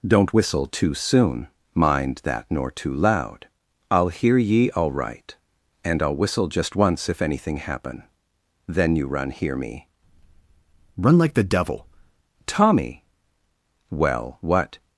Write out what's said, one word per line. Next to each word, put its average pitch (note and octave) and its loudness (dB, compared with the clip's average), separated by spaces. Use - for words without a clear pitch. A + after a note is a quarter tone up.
Don't G2+ 0
whistle D#2 0
too D#2 -2
soon E2 0
mind C#2 0
that A#1 -6
nor C2+ -2
too - -8
loud. D#2+ -2
I'll F2+ 4
hear A#2 2
ye A2+ 2
all E2 0
right. B1 -8
And E2 0
I'll D2 0
whistle F#2+ -2
just - -4
once F#2 2
if E2+ -4
anything D2+ -4
happen. C2 -10
Then E2 2
you C#2 -2
run C2+ -4
hear C2+ -6
me? B1+ -10
Run D3 6
like E3 4
the A#2 4
devil" F2 -2
"Tommy" C#3+ 2
"Well, C2 -2
what?" E2+ -2